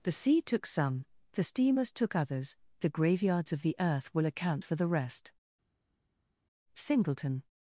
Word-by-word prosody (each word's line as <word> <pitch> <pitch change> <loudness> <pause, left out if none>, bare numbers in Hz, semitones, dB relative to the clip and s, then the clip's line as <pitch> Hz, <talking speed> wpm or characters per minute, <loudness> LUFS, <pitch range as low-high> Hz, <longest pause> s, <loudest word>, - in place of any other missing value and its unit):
The 180 - 0
sea 280 - +5
took 230 -8 -1
some, 135 -5 +1 0.3
the 195 - 0
steamers 260 +5 +3
took 230 -5 -1
others, 140 -4 -2 0.2
the 170 - +1
graveyards 175 +2 +2
of 155 -3 -3
the 160 -1 0
earth 150 -7 -1
will 160 0 +2
account 155 +1 -3
for 165 - -3
the 175 +2 0
rest. 150 -7 -2 1.4
Singleton 145 - +1
165 Hz, 150 wpm, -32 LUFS, 145-200 Hz, 1.4 s, sea